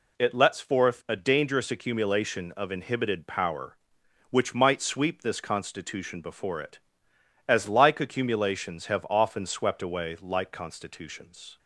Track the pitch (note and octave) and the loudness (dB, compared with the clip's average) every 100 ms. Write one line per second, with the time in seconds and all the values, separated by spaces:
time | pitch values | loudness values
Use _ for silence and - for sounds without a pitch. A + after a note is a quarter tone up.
0 | _ _ B2 A#2+ C#3+ - - C3 B2+ A#2 | _ _ 0 6 4 4 -2 4 4 2
1 | - G#2+ F2+ C#3 D3 C3+ - A#2+ B2+ A2+ | -6 -2 2 2 2 -2 -2 -6 -4 -2
2 | G2+ G#2 G#2+ - F2 F2+ G2 F#2 F2 A#2+ | 2 0 0 -6 -8 -8 -6 -6 -4 -2
3 | A2 F#2 - - F2 D2+ C2 _ _ _ | 0 -2 -4 -2 -2 -2 -10 _ _ _
4 | _ _ _ B2+ - A#2+ C3+ C#3 - C3+ | _ _ _ 0 2 4 4 4 -4 -2
5 | D#3 - A#2 G2+ - G#2 - G2+ F2 G2 | -2 -2 -6 -4 -4 -4 -4 -10 -8 -8
6 | F2+ F2+ D#2+ - G2+ E2 D2 - _ _ | -8 -10 -12 -8 -6 -6 -10 -16 _ _
7 | _ _ _ _ - A#2 G#2+ A2 D3 D3 | _ _ _ _ 2 2 4 6 6 4
8 | C#3+ - B2+ A2 G2+ F#2+ - E2+ - G2+ | -6 -4 -2 0 0 -2 -6 -12 -4 -4
9 | - G#2 A2 G#2+ F#2 - G#2+ - F2+ F2 | 2 2 2 0 -8 -2 -2 -2 -6 -4
10 | E2 E2+ F#2+ F#2 F#2+ - E2 - D#2+ - | -6 -8 -4 -2 -2 -10 -12 -12 -16 -14
11 | D#2 - E2 - - - | -14 -14 -18 -20 -20 -20